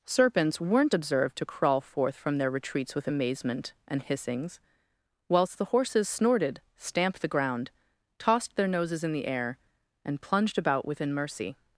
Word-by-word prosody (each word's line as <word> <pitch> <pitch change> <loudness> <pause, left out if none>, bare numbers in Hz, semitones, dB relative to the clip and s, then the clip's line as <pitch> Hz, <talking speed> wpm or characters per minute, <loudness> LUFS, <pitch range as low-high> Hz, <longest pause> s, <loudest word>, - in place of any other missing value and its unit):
Serpents 190 -12 +4
weren't 245 - +4
observed 150 -6 +1
to - - -3
crawl 135 -1 +2
forth 135 0 -2
from 145 0 -2
their 135 -1 +2
retreats 135 0 -4
with 145 -2 -4
amazement 130 -2 -2
and 140 -2 -3
hissings, 135 +3 -5 0.7
whilst 180 +1 +3
the 205 - -1
horses 230 -2 +2
snorted, 235 +1 +2
stamped 185 +2 -1
the 165 - 0
ground, 135 -5 -1 0.5
tossed 230 +1 +2
their 200 -1 +2
noses 170 -2 -1
in 160 -1 -1
the 145 - -3
air, 125 -1 -2 0.5
and 145 -1 -4
plunged 205 +7 +1
about 135 -9 +2
within 150 0 -3
mercy. 145 0 -4
150 Hz, 160 wpm, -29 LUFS, 135-190 Hz, 0.7 s, Serpents